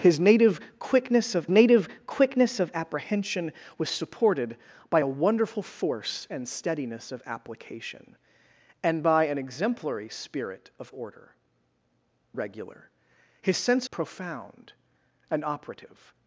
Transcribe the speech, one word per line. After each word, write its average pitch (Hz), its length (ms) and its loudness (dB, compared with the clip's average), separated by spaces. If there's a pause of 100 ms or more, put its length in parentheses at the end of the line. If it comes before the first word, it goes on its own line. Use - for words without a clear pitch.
His 165 180 6
native 208 400 6 (200)
quickness 240 560 0
of 170 140 -2
native 220 380 8 (200)
quickness 254 540 2
of 170 140 0
apprehension 165 760 -4 (280)
was 156 100 -2
supported 147 680 0 (340)
by 165 100 4
a 139 80 2
wonderful 196 560 0
force - 680 -6
and 127 200 -8
steadiness 135 640 -6
of 120 120 -12
application, - 920 -12 (680)
and 165 180 0
by 160 260 4
an 147 100 -2
exemplary 131 720 -4
spirit - 640 -10 (100)
of 123 120 -14
order. 113 440 -14 (920)
Regular; 104 600 -10 (500)
his 185 160 0
sense 247 340 0
profound, 147 800 -10 (580)
and 156 140 -2
operative. - 680 -10 (140)